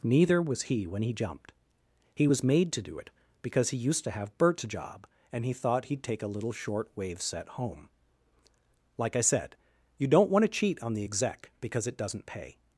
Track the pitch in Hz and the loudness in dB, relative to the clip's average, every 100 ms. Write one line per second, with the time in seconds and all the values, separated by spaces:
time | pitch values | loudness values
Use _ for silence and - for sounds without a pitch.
0 | 113 135 175 175 165 123 - 120 90 101 | 4 4 6 4 2 -4 -2 -2 -2 -2
1 | 113 110 104 71 - _ _ _ _ _ | -4 -2 -4 -6 -16 _ _ _ _ _
2 | _ - 147 135 131 151 180 131 95 78 | _ 0 2 4 4 4 4 -2 -6 -12
3 | - _ _ _ 123 135 120 131 123 165 | -14 _ _ _ -2 0 0 0 0 0
4 | - 107 101 _ 170 170 110 90 73 - | -4 -6 -8 _ 2 2 -6 -8 -10 -14
5 | - _ _ 120 120 123 127 123 - 143 | -20 _ _ -4 -4 -2 0 0 0 -6
6 | - 110 104 104 113 110 - 104 113 - | -4 -4 -4 -4 -6 -6 -4 -4 -4 -8
7 | 95 87 - 85 - - 120 69 - _ | -8 -6 -8 -8 -10 -8 -8 -8 -20 _
8 | _ _ _ _ _ _ _ _ _ - | _ _ _ _ _ _ _ _ _ -4
9 | 113 123 113 131 - - _ _ _ _ | -2 2 2 2 -2 -16 _ _ _ _
10 | 135 165 196 190 220 - 208 - 117 110 | 4 6 6 4 4 2 0 0 -4 -4
11 | 101 104 120 - - _ 120 123 123 - | -2 0 -2 -2 -18 _ -4 -4 -4 -4
12 | 104 101 - 110 65 - _ | -6 -6 -10 -12 -12 -16 _